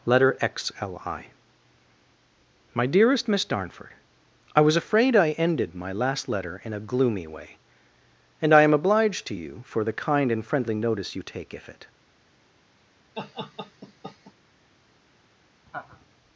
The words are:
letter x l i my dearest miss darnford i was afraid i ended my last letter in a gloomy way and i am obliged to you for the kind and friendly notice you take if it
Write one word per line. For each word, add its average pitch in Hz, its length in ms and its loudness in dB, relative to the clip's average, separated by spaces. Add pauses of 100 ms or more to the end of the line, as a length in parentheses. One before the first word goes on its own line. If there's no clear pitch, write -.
letter 127 340 4
x - 300 -4 (100)
l 95 240 -8
i 82 220 -10 (1500)
my 120 140 0
dearest 214 400 2
miss 202 180 0
darnford - 480 -8 (640)
i 151 60 8
was 156 160 4
afraid 233 360 2
i 190 180 4
ended 143 440 -2
my 92 160 -8
last 123 340 -4
letter 95 380 -6
in 113 80 -8
a 104 80 -6
gloomy 107 480 -2
way 76 300 -16 (840)
and 156 140 4
i 151 80 10
am 151 100 6
obliged 196 540 2
to 107 80 -8
you 82 320 -10
for 110 220 -4
the 110 80 -4
kind 143 380 0
and 110 120 -2
friendly 113 300 -2
notice 107 420 -4
you 92 60 -8
take - 320 -14
if - 160 -16
it - 160 -20 (4000)